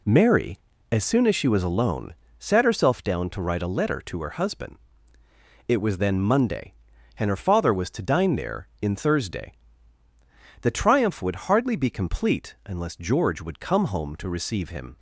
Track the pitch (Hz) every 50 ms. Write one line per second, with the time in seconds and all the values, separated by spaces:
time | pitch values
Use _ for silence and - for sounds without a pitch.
0 | _ 104 107 151 214 247 202 92 55 - 92 _ _ _ _ _ _ _ - 110
1 | - - - 240 254 220 196 - - 131 107 98 90 87 87 101 123 110 78 64
2 | 55 - - _ _ _ - _ - - 196 226 247 240 226 - - 135 123 -
3 | - 104 90 87 90 87 - 98 87 87 87 87 85 90 92 131 208 220 - -
4 | - - - 85 78 76 - - 180 208 - - - - - - _ _ _ _
5 | _ _ _ - _ _ _ _ _ _ _ _ _ - 120 104 101 110 98 87
6 | 101 101 98 95 95 104 127 139 127 95 85 52 - - _ - _ _ - -
7 | - _ - - 117 104 98 - - 185 202 226 190 131 104 92 90 - - -
8 | 98 - 135 170 190 190 147 80 64 57 57 76 98 _ _ _ - 104 101 101
9 | - 156 151 147 117 87 - 58 50 - - _ _ - _ _ _ - _ _
10 | _ _ _ _ _ _ _ _ - - - - - 117 - - - 202 254 285
11 | 247 202 - - 95 92 87 - - - 196 226 247 262 233 151 131 120 - -
12 | 95 85 - - - 226 123 80 - - - _ _ - 95 87 85 85 - -
13 | 90 85 123 165 175 104 80 80 82 82 78 - - - 180 202 202 123 98 82
14 | 76 71 76 - - 95 85 87 - - 117 101 85 69 87 69 64 64 - _